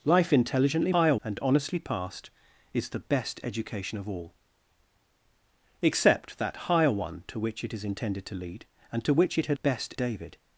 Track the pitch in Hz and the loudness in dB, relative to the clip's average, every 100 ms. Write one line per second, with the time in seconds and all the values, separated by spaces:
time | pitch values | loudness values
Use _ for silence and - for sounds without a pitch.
0 | 139 180 170 139 120 131 139 160 180 175 | 6 4 6 4 4 2 2 2 2 4
1 | 165 123 110 101 131 143 143 175 - 104 | 4 2 0 -2 2 2 2 -6 -4 -6
2 | 92 - - _ _ _ _ 120 - 110 | -6 -10 -20 _ _ _ _ -6 -4 -10
3 | - 139 - - 123 110 107 107 95 104 | -2 -2 -2 -8 -6 -6 -6 -6 -6 -6
4 | 98 92 85 _ _ _ _ _ _ _ | -6 -6 -8 _ _ _ _ _ _ _
5 | _ _ _ _ _ _ _ _ 170 - | _ _ _ _ _ _ _ _ 0 4
6 | 202 - - - 101 - - 170 156 101 | 4 4 -4 -6 -6 -6 0 4 4 2
7 | 82 85 - 113 110 107 113 104 101 98 | -4 -8 -8 -4 -4 -4 -8 -6 -4 -4
8 | 110 98 - 95 90 95 - _ _ 113 | -4 -4 -6 -8 -8 -10 -16 _ _ -4
9 | 127 143 180 - 147 143 143 127 - - | 2 2 2 0 -2 0 0 -2 -6 -4
10 | 123 101 82 - _ | -4 -4 -10 -14 _